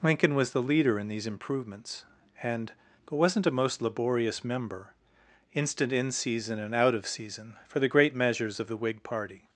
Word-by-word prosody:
Lincoln 160 0 +5
was 130 -3 +2
the 130 -2 +1
leader 145 -4 +4
in 105 +1 -6
these 105 +1 -5
improvements, 110 0 -7 0.4
and 115 -2 -4 0.4
"wasn't 175 +6 +3
a 165 - +5
most 130 -1 0
laborious 120 -1 0
member, 110 -6 -6 0.6
instant 145 -2 0
in 130 0 +1
season 115 -3 -2
and 105 +1 -7
out 120 +1 +5
of 105 - -5
season 110 0 -8
for - - -2
the 135 - +4
great 145 +1 +6
measures 115 -4 0
of 115 - -4
the 115 -1 -5
Whig 110 -1 -4
party." 105 -5 -6
120 Hz, 175 wpm, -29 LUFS, 110-135 Hz, 0.6 s, great